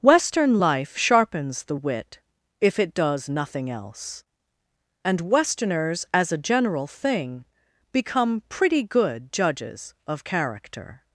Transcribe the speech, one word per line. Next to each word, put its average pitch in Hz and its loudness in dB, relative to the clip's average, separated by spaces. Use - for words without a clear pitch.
Western 285 6
life 143 0
sharpens 175 2
the 147 -4
wit, 139 -6
if 202 2
it 190 0
does 143 0
nothing 143 -4
else, 107 -12
and 185 0
Westerners 175 0
as 180 2
a 156 -2
general 190 0
thing 139 -4
become 233 0
pretty 320 2
good 147 -2
judges 131 -4
of 151 -6
character. 117 -6